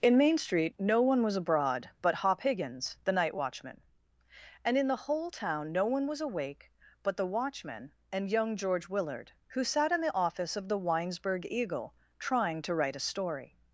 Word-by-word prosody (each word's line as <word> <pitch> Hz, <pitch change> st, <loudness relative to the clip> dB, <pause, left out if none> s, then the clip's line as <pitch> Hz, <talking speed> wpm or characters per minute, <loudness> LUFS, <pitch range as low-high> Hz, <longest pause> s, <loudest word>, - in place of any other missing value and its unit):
In 245 Hz, +1 st, +9 dB
Main 305 Hz, +4 st, +7 dB
Street 165 Hz, -, +1 dB
no 215 Hz, +3 st, +4 dB
one 260 Hz, -1 st, +5 dB
was 215 Hz, -3 st, +2 dB
abroad 150 Hz, -9 st, +1 dB
but 175 Hz, -2 st, +4 dB
Hop 190 Hz, -1 st, +2 dB
Higgins 130 Hz, -, -2 dB
the 190 Hz, -, +3 dB
night 180 Hz, -4 st, +2 dB
watchman 135 Hz, -3 st, -6 dB, 0.8 s
and 240 Hz, +3 st, +3 dB
in 275 Hz, -1 st, +3 dB
the 265 Hz, -, +2 dB
whole 310 Hz, +6 st, -2 dB
town 155 Hz, -, -4 dB
no 185 Hz, +2 st, +3 dB
one 275 Hz, +4 st, +1 dB
was 300 Hz, +1 st, -4 dB
awake 140 Hz, -, -5 dB, 0.3 s
but 195 Hz, -1 st, -1 dB
the 195 Hz, -, +1 dB
watchman 200 Hz, -, -4 dB, 0.2 s
and 195 Hz, +1 st, -3 dB
young 225 Hz, -1 st, +2 dB
George 185 Hz, -3 st, -1 dB
Willard, 190 Hz, -6 st, -4 dB, 0.2 s
who 260 Hz, -1 st, -1 dB
sat 300 Hz, +6 st, +3 dB
in 345 Hz, -, +4 dB
the 320 Hz, -1 st, 0 dB
office 175 Hz, -1 st, 0 dB
of 200 Hz, -1 st, -6 dB
the 210 Hz, -, +2 dB
Winesburg 175 Hz, +1 st, -1 dB
Eagle 240 Hz, 0 st, -3 dB, 0.2 s
trying 210 Hz, -12 st, 0 dB
to 175 Hz, -, -2 dB
write 145 Hz, -4 st, +1 dB
a -, -, -9 dB
story. 155 Hz, -, -4 dB
190 Hz, 190 wpm, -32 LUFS, 165-245 Hz, 0.8 s, In